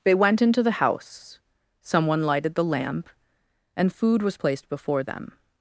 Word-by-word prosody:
They 190 - +5
went 205 +4 +4
into 235 +1 +4
the 235 - +3
house. - - -3 0.4
Someone 160 -2 +1
lighted 150 +1 -1
the 170 - +1
lamp, 140 - -3 0.7
and 180 +1 +1
food 225 -1 +1
was 200 -1 -2
placed 140 -6 -3
before 145 -1 -3
them. - - -11
170 Hz, 160 wpm, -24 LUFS, 145-205 Hz, 0.7 s, They